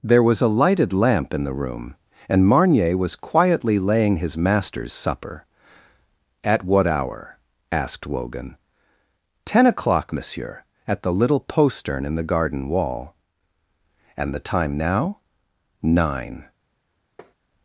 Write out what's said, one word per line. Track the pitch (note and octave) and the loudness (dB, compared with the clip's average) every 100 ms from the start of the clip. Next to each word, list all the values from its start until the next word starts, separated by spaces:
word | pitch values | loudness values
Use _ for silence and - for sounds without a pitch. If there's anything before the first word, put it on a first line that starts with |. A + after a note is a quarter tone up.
There | G#2+ A#2+ | 6 6
was | A#2 A2+ | 6 4
a | A#2+ | 2
lighted | G#2+ D#3+ F#3+ A2 | 2 2 2 0
lamp | F#2+ A#2+ G2 C#2 | 2 2 2 0
in | D2+ | -4
the | C#2+ | -4
room, | C2+ C2 A#1+ A#1+ - _ _ - | -4 -6 -8 -12 -16 _ _ -2
and | F#2+ F#2+ | 4 4
Marnier | C3+ F#3 C3+ E2+ F#2 | 4 4 4 2 0
was | F2+ | -2
quietly | - - D#3+ F3+ E3+ A#2 G#2 | -6 -2 2 2 2 2 0
laying | F#2+ A2 G#2+ F2+ | 2 2 2 2
his | E2 | -2
master's | D#2 F2+ G#2 - - A#1 | 0 2 2 -2 -8 -10
supper. | - - - - E2 _ _ _ - _ _ _ _ _ _ | -6 -6 -6 -10 -16 _ _ _ -20 _ _ _ _ _ _
"At | G#2+ G#2+ | -2 0
what | F#2 G2 F2 | 2 2 4
hour?" | D2 C2 G#1+ - - _ _ _ | 0 -4 -10 -16 -20 _ _ _
asked | E2 B1+ - D2 | -4 -4 -8 -8
Wogan. | C2+ B1 B1 C2 - _ _ _ _ _ _ _ _ - | -6 -6 -10 -12 -16 _ _ _ _ _ _ _ _ 0
"Ten | A3+ B3+ | 4 4
o'clock, | - - E2+ - | 2 0 0 -2
monsieur, | C#2+ - - A#1 - _ _ - | -8 -8 -10 -10 -14 _ _ -6
at | G2+ | -4
the | F#2 | -2
little | F#2 B2 C#3 | 0 2 0
postern | - - D3 - - C#2 C#2 | -2 2 2 0 -6 -4 -4
in | D#2+ | -4
the | |
garden | D#2+ E2+ D#2+ C#2+ C#2 | -2 0 0 -4 -4
wall." | F2 D2 A#1+ C2+ _ _ _ _ _ _ _ _ _ _ - | -2 -2 -6 -12 _ _ _ _ _ _ _ _ _ _ -8
"And | C#2+ | -6
the | C#2+ | -6
time | - F#2 D#2 C#2+ | -4 -2 0 -2
now?" | E2 F#2+ E3+ G3+ _ _ _ _ _ _ | -2 0 -2 -8 _ _ _ _ _ _
"Nine." | D#2+ E2+ D#2+ C2+ A#1 B1 - _ _ _ _ _ _ - - _ _ _ | 0 2 2 -4 -10 -16 -20 _ _ _ _ _ _ -20 -20 _ _ _